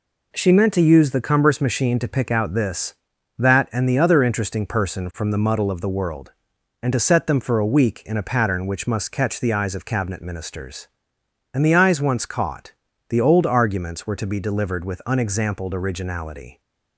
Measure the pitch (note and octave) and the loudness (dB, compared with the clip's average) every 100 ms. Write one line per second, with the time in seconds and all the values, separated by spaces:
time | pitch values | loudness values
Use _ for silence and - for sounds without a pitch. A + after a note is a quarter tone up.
0 | _ _ _ - F#3 F#3 A3 F3+ D#3+ E3 | _ _ _ 0 4 6 6 4 6 6
1 | D3 B2+ - D3 D3 C#3 C3+ - B2+ A#2+ | 6 0 0 4 4 4 -2 0 0 2
2 | A#2+ C3+ B2 A#2 G2 G#2 G2+ - - _ | 0 -2 0 -2 0 -2 -2 -4 -8 _
3 | _ _ _ - B2+ C3 - A#2+ B2+ B2+ | _ _ _ 0 4 4 2 -2 0 2
4 | E3 E3 B2 A2+ G#2+ A2 G2+ A2+ G2 G2 | 4 4 4 0 -4 -4 -2 -2 -2 -4
5 | F2+ - G#2 G#2 G#2+ A2 G2+ F2 G2 F#2+ | -8 -4 -2 0 0 0 -2 -2 -4 -4
6 | F#2 C#2+ C#2 _ _ _ _ _ B2 B2 | -4 -8 -14 _ _ _ _ _ -2 0
7 | - E3+ - C#3 - A#2 G#2+ D3 A#2+ - | 0 -2 0 -2 0 -2 2 2 2 -2
8 | - A2 - B2+ A2 F2+ F#2+ G2 - A2+ | -6 -6 -4 -2 -2 -2 -4 -6 -4 -4
9 | - - C3+ - A#2+ G#2 G2+ F#2 - G#2+ | -4 -4 -4 -2 -2 0 -2 -6 -4 -4
10 | F2+ F#2 F2 E2+ - E2 C2 - - _ | -4 -8 -8 -10 -10 -12 -12 -14 -18 _
11 | _ _ _ _ _ C3 D#3 E3+ F#3+ D3+ | _ _ _ _ _ 0 2 4 4 2
12 | C#3+ A#2+ - B2+ F2 B1+ - _ _ _ | 0 -2 -4 -4 -4 -6 -16 _ _ _
13 | _ A#2 B2 F3 D#3+ B2 A#2 F#2+ E2+ E2+ | _ 2 4 4 4 2 2 0 -4 -8
14 | - G2+ G2+ G2+ G2+ G2+ G2 F2+ F2+ F2+ | -6 -6 -4 -4 -2 -2 -2 -4 -4 -8
15 | - C3 A2 G2 G#2+ G2 F#2+ F#2 F#2+ F2+ | -2 -2 0 -2 -2 -2 -4 -4 -4 -4
16 | F#2 F2 D#2+ C#2+ A#1+ - _ _ _ | -6 -6 -8 -12 -16 -20 _ _ _